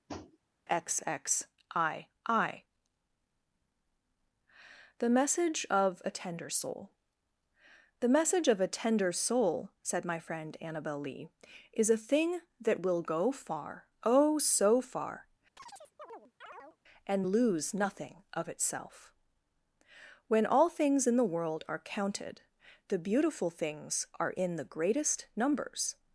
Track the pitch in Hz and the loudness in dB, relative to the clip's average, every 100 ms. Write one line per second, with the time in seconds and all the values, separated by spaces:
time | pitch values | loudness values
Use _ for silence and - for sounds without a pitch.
0 | _ 98 82 _ _ _ - 170 - - | _ -14 -14 _ _ _ -4 -4 -2 -6
1 | - 151 - - - _ _ 175 160 147 | -4 -6 -2 -2 -4 _ _ 0 0 -2
2 | - _ - 226 175 - _ _ _ _ | -14 _ 0 2 2 -4 _ _ _ _
3 | _ _ _ _ _ _ _ _ _ _ | _ _ _ _ _ _ _ _ _ _
4 | _ _ _ _ _ - - - - _ | _ _ _ _ _ -20 -20 -20 -20 _
5 | 240 247 285 - 339 311 - 196 196 180 | 2 4 4 2 0 -2 0 2 2 0
6 | 196 - 185 170 139 - 135 - 196 _ | -8 -8 -8 -8 -6 -6 -6 -10 -14 _
7 | _ _ _ _ _ _ - - _ _ | _ _ _ _ _ _ -20 -20 _ _
8 | 240 285 320 370 302 196 185 - 233 220 | 4 4 4 2 4 2 0 0 0 2
9 | 185 175 - 240 196 - 196 _ - 180 | 2 0 0 2 2 0 -6 _ -4 -4
10 | 175 165 - 160 156 - 165 160 156 147 | -4 -6 -6 -10 -8 -10 -10 -6 -6 -6
11 | 143 - 151 _ - - - - 220 226 | -8 -10 -14 _ -20 -20 -8 0 4 4
12 | - 285 330 349 _ _ 220 - 185 175 | 4 2 2 -2 _ _ -2 0 0 0
13 | 165 160 214 269 - 156 - - _ _ | 0 0 0 -2 -8 -8 -8 -14 _ _
14 | 220 262 302 302 - - 202 247 - 160 | 4 6 6 4 2 4 6 4 2 -8
15 | - - - _ _ - 1077 807 605 - | -8 -10 -16 _ _ -20 -20 -20 -20 -20
16 | 494 440 294 _ 427 381 285 _ _ - | -18 -18 -20 _ -18 -18 -18 _ _ -16
17 | - 196 185 214 247 165 - 185 202 - | -2 0 2 4 4 2 -2 -2 -2 -4
18 | 147 - _ 165 170 - - 139 - - | -16 -16 _ -8 -8 -4 -2 -4 -10 -18
19 | - _ _ _ _ _ _ _ _ - | -20 _ _ _ _ _ _ _ _ -20
20 | - - _ 220 214 262 339 - 294 277 | -20 -20 _ 2 4 4 4 2 2 4
21 | 254 240 226 165 165 160 - 156 - - | 4 2 2 0 -2 -6 -6 -8 -6 -4
22 | 202 - - - _ _ - - - 190 | -4 -4 -10 -14 _ _ -20 -20 -4 -4
23 | 165 233 320 - 175 - 156 151 143 - | 2 2 2 0 -4 -2 -6 -6 -6 -6
24 | - - 160 - 185 165 - 156 170 269 | -6 -4 -4 0 -2 -2 -6 -2 0 2
25 | 302 - - - 262 285 - - - - | 0 -4 -6 -2 0 0 -4 -6 -6 -8
26 | _ | _